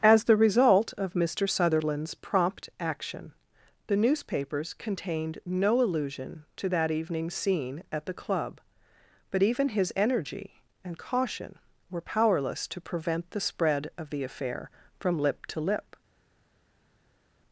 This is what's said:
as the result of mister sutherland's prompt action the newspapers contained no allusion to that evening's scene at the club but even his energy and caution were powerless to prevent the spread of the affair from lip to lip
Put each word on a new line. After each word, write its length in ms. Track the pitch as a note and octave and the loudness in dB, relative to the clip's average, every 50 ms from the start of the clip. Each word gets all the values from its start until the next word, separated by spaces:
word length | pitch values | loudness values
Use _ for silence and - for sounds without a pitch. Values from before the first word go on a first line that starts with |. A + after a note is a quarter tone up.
| - | 10
as 200 | G#3+ A3 A3 - | 8 8 8 6
the 120 | - A3 | 4 6
result 600 | G#3 A3 G#3+ F#3 A#3 B3+ B3+ F#3+ G3 A3 - - | 6 6 4 4 4 6 6 6 6 4 0 -4
of 180 | - G3 F3+ - | -4 -4 -2 0
mister 300 | F3 E3+ E3 - - G3 | 0 0 0 0 -2 -2
sutherland's 680 | F#3+ - - F3+ E3+ D#3 D#3 D#3 D3+ D3 D3 D#3 E3 - | -2 2 2 2 2 2 2 0 0 -2 -2 -4 -6 -10
prompt 540 | _ - - - F#3+ F3 F#3 - - - - _ - | _ -8 0 2 2 2 2 -2 -6 -20 -20 _ -6
action 540 | F3 E3 D3+ _ - - - - - D#3 - _ _ _ _ _ _ _ _ _ _ | -6 -6 -6 _ -10 -12 -10 -12 -14 -16 -18 _ _ _ _ _ _ _ _ _ _
the 100 | - G3+ | -2 0
newspapers 800 | G3+ G#3+ B3 D4+ - - - G3+ C#3+ C#3 _ - C#3+ E3 - - | 2 4 2 2 0 -2 -4 -4 -4 -2 _ -4 -6 -6 -6 -10
contained 640 | _ - A3+ G3 - - F#3+ E3 D#3 D#3+ D#3+ D#3+ - _ | _ -6 -6 -6 -4 -4 -4 -4 -2 -2 -4 -6 -8 _
no 340 | F3 F3+ F3+ F#3+ G#3 A#3 B3+ | -4 -2 0 2 2 4 2
allusion 680 | B3+ G3+ E3 D#3 D3 C#3 C#3 - C3 C#3+ D3+ D3+ - _ _ | 2 2 0 -2 -2 -4 -6 -8 -10 -10 -12 -14 -18 _ _
to 120 | - - F#3 | -6 -4 0
that 200 | F3+ E3 D#3+ D#3+ | 0 0 0 0
evening's 460 | D#3+ D#3 D#3+ D#3+ E3 D#3+ E3 E3+ - | 0 -2 -4 -4 -4 -4 -4 -4 -6
scene 480 | - - G3 F#3+ E3 C3 B2+ C3+ D#3 - _ | -2 0 0 0 0 -2 -6 -8 -10 -10 _
at 160 | - D3+ - | -8 -6 -6
the 60 | - F3+ | -8 -10
club 480 | - - - G3 E3 B2+ A#2+ C3 - _ _ _ _ _ _ _ _ _ _ _ _ _ _ | -10 -4 -2 -2 -2 -2 -6 -8 -14 _ _ _ _ _ _ _ _ _ _ _ _ _ _
but 140 | - F#3 F#3+ | 2 2 2
even 260 | A3 A#3+ - C#4 C4+ | 4 4 2 0 0
his 240 | G#3 G#3+ F#3 F3 - | 2 0 0 0 0
energy 640 | F#3+ G3+ B3 C4 G#3 C#3+ - - - - - _ _ _ _ _ _ _ | 0 2 2 2 0 -2 -4 -8 -10 -10 -12 _ _ _ _ _ _ _
and 120 | F3+ E3+ | -10 -10
caution 640 | - - - - B3+ C4 - - - - - - - _ _ _ _ _ _ | -10 -6 -2 0 0 0 0 -4 -10 -10 -12 -12 -18 _ _ _ _ _ _
were 100 | F3 E3+ | -8 -8
powerless 680 | - - - G#3+ A3+ A3+ F#3+ D3 C#3 B2 C3 - - - | -8 -4 0 4 4 4 4 4 2 -2 -4 -4 -8 -8
to 120 | - F3+ | -10 -10
prevent 500 | _ - - E3 D#3 E3+ E3 E3 E3+ _ | _ -4 -6 -2 0 0 -2 -2 -4 _
the 100 | - G3+ | -8 -6
spread 500 | - - - - E3+ D#3 D3 C#3+ D3 - _ - | -6 -6 -2 0 2 2 2 0 -2 -6 _ -10
of 120 | D#3+ C#3+ | -8 -6
the 120 | D#3 C#3+ | -4 -4
affair 480 | C3+ B2+ - - C#3 B2 B2 - - - _ - - - _ _ | -4 -6 -6 -6 -6 -4 -4 -6 -10 -12 _ -20 -20 -20 _ _
from 180 | - F#3 F3 D#3 | 0 0 0 2
lip 280 | C#3+ D3 - _ - | 2 0 0 _ -10
to 120 | - - D#3 | -8 -6 -2
lip 380 | D3+ F3+ G#3 - - _ - _ _ _ _ _ _ _ _ _ _ _ _ _ _ _ _ _ _ _ _ _ _ _ _ _ _ _ _ _ _ _ | 0 0 0 -2 -4 _ -20 _ _ _ _ _ _ _ _ _ _ _ _ _ _ _ _ _ _ _ _ _ _ _ _ _ _ _ _ _ _ _